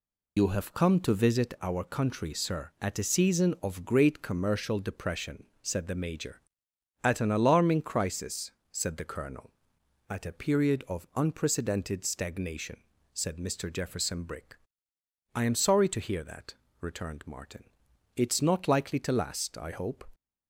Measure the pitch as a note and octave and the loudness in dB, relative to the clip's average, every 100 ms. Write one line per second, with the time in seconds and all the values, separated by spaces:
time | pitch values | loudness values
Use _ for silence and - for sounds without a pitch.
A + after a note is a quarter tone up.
0 | _ _ _ - G2 G2 - - F3 F#3 | _ _ _ 2 4 2 -4 2 4 4
1 | F3+ G2+ A#2 A#2+ A#2+ - F#2 F2+ F2+ - | 2 4 4 4 -2 -4 -4 -2 -4 -2
2 | C3+ - E2 D2 - F2 C#2 _ G2+ - | -2 -2 -6 -4 -4 -4 -6 _ -4 -4
3 | G2+ - F#3 F3 F3+ E3 G2+ F#2 F2 B2+ | 0 2 4 4 2 0 -6 -8 2 6
4 | D3 D3 - F2+ G2 G#2 - G#2 G2 - | 6 4 -6 -2 0 0 0 -4 -4 -6
5 | F#2+ E2+ - C#2+ - _ - F#2+ E2+ F2+ | -4 -4 -8 -12 -18 _ -4 -4 -2 -4
6 | E2+ D#2+ - - _ _ _ _ _ _ | -4 -6 -10 -12 _ _ _ _ _ _
7 | - - A2 G#2+ A#2+ E3 E3+ D#3+ - A#2 | 0 2 2 4 6 6 6 2 0 0
8 | F#2+ - - - - _ _ - F#2 D#2+ | 0 -2 -8 -8 -10 _ _ -4 -4 -4
9 | - - C#2 B1+ - _ _ _ _ _ | -8 -6 -8 -10 -14 _ _ _ _ _
10 | _ F#2+ F2 - - C#3+ C#3+ C3+ - F2 | _ -8 -8 -6 0 4 4 2 -2 -6
11 | - - D#3 - D#3 - A2 G2+ - G2 | -4 0 0 0 0 0 0 0 0 -4
12 | - - F2+ F2+ F2 D#2+ - - _ _ | -4 -4 -6 -4 -6 -6 -10 -12 _ _
13 | _ - F#2 D#2+ F2+ - F2+ E2 F2 F2+ | _ -6 -6 -4 -6 -6 -6 -6 -6 -4
14 | - F2 E2 D2+ _ - _ _ _ _ | -4 -4 -6 -10 _ -20 _ _ _ _
15 | _ _ _ A#2+ A#2 A#2 - G3 G3 A2+ | _ _ _ -2 0 2 4 6 4 0
16 | - F2+ D2+ - - - _ _ E2+ - | -2 -4 -4 -14 -16 -20 _ _ -10 -6
17 | E2+ D2+ - C2+ C#2 - - _ _ _ | -8 -8 -12 -14 -16 -18 -20 _ _ _
18 | _ - A#2+ - D3 F3+ - C#3 - C#3+ | _ -2 0 2 2 2 2 2 2 -4
19 | - B2+ D2 - - - D#2+ - F#2 - | 0 0 0 -2 -6 -6 -10 -4 -6 -6
20 | - - _ _ | -14 -20 _ _